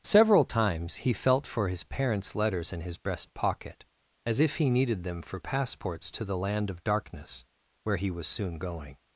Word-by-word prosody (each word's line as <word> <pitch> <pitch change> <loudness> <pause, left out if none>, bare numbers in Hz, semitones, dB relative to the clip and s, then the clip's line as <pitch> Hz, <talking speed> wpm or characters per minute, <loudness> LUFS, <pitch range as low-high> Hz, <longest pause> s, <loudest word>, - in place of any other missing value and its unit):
Several 215 0 +8
times 90 -7 0
he 125 - +1
felt 130 +5 +2
for 105 -5 -1
his 90 -1 -3
parents' 115 -8 -1
letters 100 -5 0
in 85 - -6
his 85 0 -7
breast - - -4
pocket, - - -3 0.4
as 115 +2 +2
if 155 0 +3
he 150 -5 +3
needed 125 -6 +2
them 90 -2 -5
for 95 - -8
passports 95 -5 -2
to 115 - -4
the 100 -2 -3
land 100 +2 -1
of 85 -2 -9
darkness, 80 - -3 0.4
where 105 -2 0
he 95 +2 -2
was 85 -2 -4
soon 90 -6 0
going. 80 -5 -8
100 Hz, 190 wpm, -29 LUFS, 85-115 Hz, 0.4 s, Several